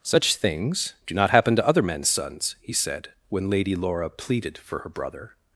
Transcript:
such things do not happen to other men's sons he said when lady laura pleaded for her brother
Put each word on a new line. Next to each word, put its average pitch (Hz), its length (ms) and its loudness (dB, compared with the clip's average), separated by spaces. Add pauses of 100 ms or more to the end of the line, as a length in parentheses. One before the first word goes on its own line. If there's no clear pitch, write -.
such - 320 2
things 98 600 -2 (100)
do - 80 -10
not 98 160 4
happen 117 260 6
to 113 120 2
other 143 140 4
men's 80 280 -2
sons 73 520 -4
he 113 120 -12
said - 360 -4 (200)
when 95 200 -2
lady 98 260 0
laura 87 340 -2
pleaded 110 480 -4
for - 220 -10
her - 100 -12
brother 67 460 -10 (200)